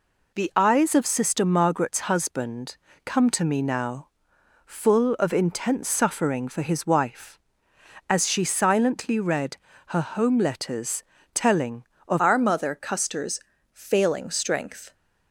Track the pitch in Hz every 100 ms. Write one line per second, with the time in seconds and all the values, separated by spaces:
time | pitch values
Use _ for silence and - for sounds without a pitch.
0 | _ _ _ - 190 - 202 247 311 294
1 | - - 226 - 185 175 175 175 175 -
2 | - 180 - 131 120 117 123 - _ _
3 | - 254 247 - 165 143 139 127 120 127
4 | - _ _ _ _ _ _ - 226 214
5 | 247 - 185 175 180 - 226 269 - -
6 | 226 - 151 127 127 - 151 165 - 160
7 | 127 - - - _ _ _ _ - -
8 | - 185 - - 180 - 190 202 240 240
9 | - 220 185 151 139 - _ - _ 175
10 | 147 - 240 247 170 123 - 120 120 -
11 | _ _ _ - 233 190 123 117 - _
12 | - 175 175 240 226 170 147 147 - 185
13 | - 160 - - _ _ _ - - 196
14 | 190 143 131 - - 156 - - - _
15 | _ _ _